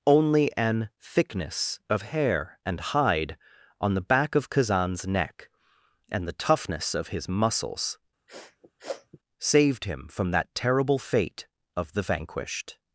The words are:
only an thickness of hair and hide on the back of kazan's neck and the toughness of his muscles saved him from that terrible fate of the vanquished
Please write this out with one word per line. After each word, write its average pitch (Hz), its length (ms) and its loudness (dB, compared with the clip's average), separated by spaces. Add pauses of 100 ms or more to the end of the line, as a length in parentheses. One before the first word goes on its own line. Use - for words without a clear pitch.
only 151 500 6
an 113 320 0 (100)
thickness - 800 -4 (100)
of 104 120 0
hair 107 640 -2
and 90 140 -2
hide 82 580 0 (420)
on 101 140 2
the 95 80 2
back 135 340 0
of 139 140 0
kazan's 92 580 0
neck 95 420 -2 (640)
and 92 160 -4
the 80 60 -6
toughness - 640 0
of 80 140 -4
his 85 200 -6
muscles 95 680 -2 (1400)
saved 147 460 2
him 73 260 -6
from 92 220 -2
that 85 220 0
terrible 135 440 0
fate - 480 -2 (300)
of 90 180 -6
the 101 80 0
vanquished - 760 -6 (160)